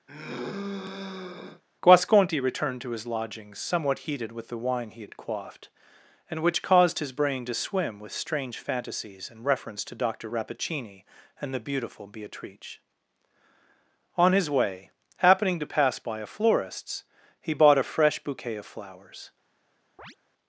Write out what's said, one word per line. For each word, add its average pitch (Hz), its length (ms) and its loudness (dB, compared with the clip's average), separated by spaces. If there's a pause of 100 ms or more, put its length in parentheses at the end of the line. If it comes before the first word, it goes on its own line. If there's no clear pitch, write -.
(1800)
Guasconti 175 600 6
returned 127 400 -2
to 127 80 -8
his 113 160 -4
lodgings 110 520 -6
somewhat 147 420 0
heated 120 320 -6
with 117 180 -10
the 120 80 -6
wine 120 320 -2
he 113 120 -14
had 98 140 -14
quaffed, - 540 -8 (600)
and 156 120 -4
which 170 200 2
caused 180 360 6
his 131 160 -4
brain 135 320 -2
to 123 80 -4
swim 131 460 -4
with 107 120 -12
strange 135 460 -6
fantasies 110 720 -6
in 113 140 -16
reference 123 420 -2
to 123 100 -12
Doctor 113 340 -4
Rappaccini 113 760 -6 (360)
and 135 140 -4
the 123 60 -2
beautiful 120 480 -6
Beatrice. 104 680 -12 (1400)
On 180 160 6
his 180 180 2
way, 98 400 0 (280)
happening 185 420 4
to 147 60 -4
pass 135 340 2
by 110 180 -6
a 107 80 -6
florist's, 160 800 0 (360)
he 156 120 -4
bought 143 260 8
a 123 60 2
fresh - 400 2
bouquet 110 320 -4
of 101 100 -10
flowers. 95 640 -14 (1200)